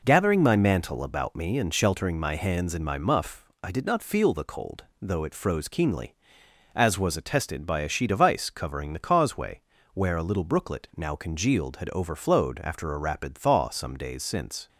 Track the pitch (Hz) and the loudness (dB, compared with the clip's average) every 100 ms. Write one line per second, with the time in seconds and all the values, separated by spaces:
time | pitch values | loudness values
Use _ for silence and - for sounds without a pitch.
0 | - 156 208 202 143 104 101 92 - 64 | 6 6 6 6 6 8 6 4 2 -6
1 | 69 69 64 - 85 135 90 - 104 95 | -4 -4 -4 -4 -2 -2 0 2 2 2
2 | 95 82 78 78 95 87 87 82 78 71 | -2 0 -2 -2 0 0 -2 -2 -4 -2
3 | 90 135 - - _ _ 92 110 196 226 | 0 0 -2 -14 _ _ -6 -4 -2 -4
4 | - 208 208 87 71 - 52 - - _ | 0 2 2 2 -6 -8 -10 -12 -18 _
5 | 95 87 78 - 101 82 - - 170 76 | -4 -2 -2 -2 0 0 -2 0 0 0
6 | 58 _ _ _ _ _ _ - 117 92 | -6 _ _ _ _ _ _ 2 2 4
7 | 92 80 - 139 - 67 80 78 76 - | 0 -2 -2 -2 -2 -6 -2 -2 -2 -2
8 | 117 101 180 - - - 82 71 73 80 | 0 4 4 4 -6 -6 -6 -4 -6 -8
9 | - 175 147 - 55 - _ _ _ - | 2 2 2 -2 -8 -10 _ _ _ -2
10 | 92 85 82 95 82 87 - 69 - - | 0 0 0 -2 2 0 0 -10 -10 -8
11 | 78 73 85 78 113 120 67 - - 92 | -6 -6 -6 -2 0 0 -2 -8 -6 -4
12 | 85 76 - 170 69 64 - - 80 73 | -4 -4 2 2 2 -4 -8 -6 -6 -4
13 | 76 73 71 65 139 120 60 - 64 67 | -4 -4 -8 -2 2 2 2 -6 -8 -8
14 | 65 64 - 98 62 - - | -8 -8 -6 -6 -6 -12 -14